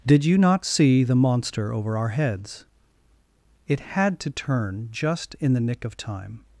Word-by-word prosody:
Did 145 +2 +6
you 175 +4 +4
not 185 0 +4
see 130 -5 +5
the 130 0 +1
monster 125 -4 +1
over 110 0 -4
our 115 +1 -2
heads? 110 -6 -4 1.0
It 140 -1 0
had 195 +4 -1
to 155 - -5
turn 115 -6 -4
just 155 +8 -4
in 140 -4 +1
the 125 - +2
nick 120 +1 -4
of 110 -3 -9
time. 105 +1 -11
125 Hz, 175 wpm, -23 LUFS, 110-150 Hz, 1.0 s, Did